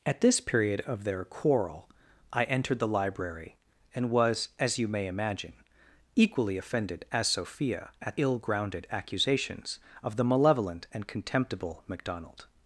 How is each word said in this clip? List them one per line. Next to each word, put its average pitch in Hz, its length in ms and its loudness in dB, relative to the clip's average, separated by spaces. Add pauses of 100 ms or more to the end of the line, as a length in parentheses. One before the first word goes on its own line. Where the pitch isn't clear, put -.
At - 180 0
this 247 200 6
period 104 400 2
of 110 220 -6
their 95 200 -2
Quarrel 98 640 0 (460)
I 120 120 0
entered 131 340 -2
the 117 80 0
Library 98 680 -4 (360)
and 123 160 -2
was 117 480 2
as 127 220 0
you 113 80 0
may 104 180 -2
imagine 98 480 -4 (640)
equally 120 420 4
offended 92 560 -4
as 117 160 0
Sophia 95 640 -2 (100)
at - 160 -6
ill 131 200 2
grounded 104 520 -2
accusations - 920 -2 (240)
of 110 140 -2
the 123 80 2
malevolent 127 640 4
and 107 160 -6
contemptible 98 800 -4
Macdonald. 87 600 -8 (180)